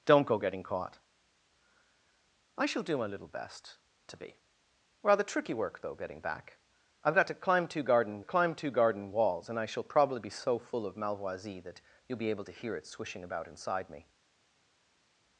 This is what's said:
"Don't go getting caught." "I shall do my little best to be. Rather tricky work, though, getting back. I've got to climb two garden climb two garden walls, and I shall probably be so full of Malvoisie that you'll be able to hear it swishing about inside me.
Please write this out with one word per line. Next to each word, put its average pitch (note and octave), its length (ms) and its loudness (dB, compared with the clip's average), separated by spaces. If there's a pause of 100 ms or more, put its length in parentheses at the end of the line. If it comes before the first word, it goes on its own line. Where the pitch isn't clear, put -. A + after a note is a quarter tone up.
"Don't D3 200 10
go G#2+ 140 2
getting F#2+ 240 -2
caught." - 340 -6 (1600)
"I C4+ 80 2
shall C#4+ 160 -2
do E3 160 0
my A#2 80 0
little G2 220 -8
best - 500 -12 (340)
to - 60 -14
be. - 200 -16 (640)
Rather G3+ 220 6
tricky - 280 -2
work, G#2 280 -2
though, C#2+ 160 -6
getting D#2 240 -8
back. - 380 -6 (440)
I've D#3 140 2
got F3+ 100 4
to D#3 80 -6
climb F3+ 320 2
two D3+ 160 -4
garden A2 400 4
climb F3 340 2
two D3 160 -4
garden G#2+ 420 2
walls, F#2+ 380 2
and A#2 100 -4
I A2 60 -2
shall A2+ 180 -6
probably C3+ 380 2
be G#2 80 -10
so A#2+ 300 -2
full A2+ 260 -4
of F#2 100 -6
Malvoisie G2 680 -6
that F2 160 -14 (260)
you'll A#2 180 -4
be A2 40 2
able G#2 160 -4
to F#2 120 -16
hear G#2+ 200 -4
it D2+ 100 -10
swishing G2+ 380 -10
about F2 240 -6
inside F#2+ 400 -6
me. D2 180 -16 (1300)